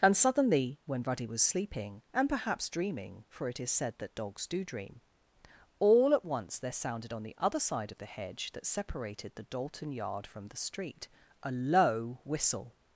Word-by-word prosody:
And 195 0 +9
suddenly, 190 - +6
when 135 -5 -3
Ruddy 125 -1 -3
was 115 0 +4
sleeping, 105 - 0
and 260 +3 +3
perhaps 280 -2 -1
dreaming, 170 - -5
for 140 - -7
it 125 +3 -6
is 125 -1 -4
said 120 - +2
that - - -10
dogs 105 -2 -6
do 180 +2 -3
dream, 100 - -10 0.8
all 235 +8 +8
at 280 - +4
once 140 -7 -3
there 125 -1 -5
sounded 115 -1 -3
on 110 -2 -7
the 110 - -12
other 195 - +1
side - - 0
of - - -17
the - - -11
hedge - - -8
that - - -11
separated 125 - -3
the 110 - -13
Dalton 140 +5 -7
yard 110 -5 -6
from 105 -1 -14
the - - -17
street, - - -6 0.4
a 140 - -4
low 125 -3 +3
whistle. 145 -5 0
130 Hz, 185 wpm, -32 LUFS, 115-190 Hz, 0.8 s, And